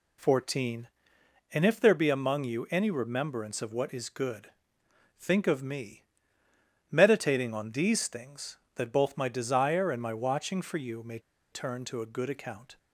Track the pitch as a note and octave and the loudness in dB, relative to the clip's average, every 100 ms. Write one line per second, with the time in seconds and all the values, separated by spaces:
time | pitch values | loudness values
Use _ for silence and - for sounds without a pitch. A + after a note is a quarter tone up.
0 | _ _ - C3 - C#3 B2 A#2 A#2+ _ | _ _ 4 4 2 -4 -4 -6 -14 _
1 | _ _ _ _ _ D3+ F#3+ A3+ A3+ D#3+ | _ _ _ _ _ 2 2 6 4 6
2 | D#3 C3+ C3 C#3+ C3 A#2 - E3+ G#3+ D3+ | 4 2 0 0 -2 -4 -2 -2 0 -2
3 | A2+ B2+ D#3 B2 G#2+ - A2+ A2+ D3 B2+ | -2 -2 -2 -6 -6 -8 -6 -4 -4 -6
4 | A2+ - C3 G#2+ - _ _ _ _ _ | -10 -4 -4 -4 -14 _ _ _ _ _
5 | _ _ - G3 F#3+ C#3 C3+ C#3+ G#2+ - | _ _ 0 2 2 0 -2 -8 -10 -16
6 | _ _ _ _ _ _ _ _ _ D3 | _ _ _ _ _ _ _ _ _ 6
7 | G#3 A3 - C3 B2 A2 G#2+ A#2 F#3 A3 | 8 8 4 0 0 -6 -6 0 0 0
8 | - A#2 C3 C#3+ - - _ - A#2+ C#3 | -2 -10 -16 -16 -16 -16 _ -6 0 2
9 | C#3 - C3 B2 A#2 C3 C3+ E3+ F#3+ A#2+ | 2 0 -4 -2 0 2 2 2 0 -2
10 | A#2 A2 B2+ C#3+ - F#3+ - E3+ B2+ A2+ | -4 -2 -2 -2 -2 -6 -4 -6 -6 -8
11 | A2+ A2+ _ _ _ - C3+ B2 B2 B2 | -10 -12 _ _ _ -8 -6 -6 -6 -8
12 | A2+ A#2 B2+ C3+ - G2+ A#2+ - _ | -6 -4 -4 -6 -8 -12 -16 -20 _